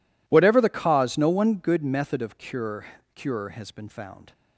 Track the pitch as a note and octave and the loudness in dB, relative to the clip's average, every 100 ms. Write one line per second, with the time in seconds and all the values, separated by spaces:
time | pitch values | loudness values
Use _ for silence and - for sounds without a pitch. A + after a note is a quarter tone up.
0 | _ _ _ D#3 F#3 A#3+ A3+ - F3 D3 | _ _ _ 6 8 4 2 -2 2 2
1 | B2+ - D3+ F#3 A3 G3+ E3 E3+ C#3+ C3+ | 2 0 0 2 0 0 -2 -2 -2 -4
2 | C#3+ C3+ A2 - - C3 A2 G#2 - - | -4 -6 -8 -12 -12 -8 -8 -8 -14 -20
3 | _ - C#3+ A#2 G2+ F2 G2+ - G#2+ - | _ -12 -6 -6 -8 -12 -16 -16 -16 -14
4 | G2 F#2 - _ _ | -16 -16 -20 _ _